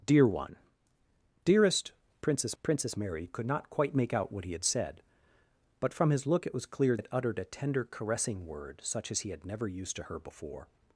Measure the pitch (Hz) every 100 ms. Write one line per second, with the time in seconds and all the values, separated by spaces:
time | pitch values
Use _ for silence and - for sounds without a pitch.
0 | - 147 123 82 67 - _ _ _ _
1 | _ _ _ _ - 208 202 - - _
2 | _ _ - 139 117 - - 147 123 -
3 | 101 80 85 - 113 147 - - 143 135
4 | 120 113 98 101 90 82 - 127 78 -
5 | _ _ _ _ _ _ _ _ 131 -
6 | 160 143 135 175 - 127 - - 135 113
7 | - 127 123 101 92 - 139 135 113 -
8 | 107 113 - 98 85 76 71 67 - 117
9 | - 107 104 78 - 107 113 92 90 -
10 | - 80 - - 78 69 - _ _